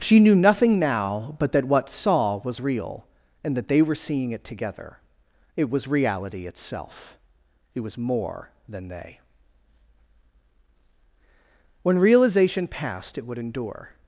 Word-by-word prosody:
She 220 -1 +8
knew 215 -1 +8
nothing 205 +3 +5
now 115 - -2
but 145 -3 -1
that 140 -3 +2
what 135 0 +1
saw 135 - 0
was 125 -1 -7
real, 130 -4 -5 0.4
and 140 - -3
that 125 - -5
they 145 +2 +4
were 155 -1 +2
seeing 140 -5 -4
it 115 - -9
together. - - -10 0.6
It 155 -5 0
was 140 +1 -3
Reality 100 -10 -2
itself. 90 - -12 0.6
It 125 - -5
was 110 0 -10
more 120 +1 -5 0.2
than 95 -3 -12
they. 90 -2 -15 2.6
When 180 0 +3
realization 195 -4 +5
passed 95 - -9
it - - -8
would 120 0 -10
endure. 115 -2 -9
135 Hz, 135 wpm, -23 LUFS, 110-175 Hz, 2.6 s, She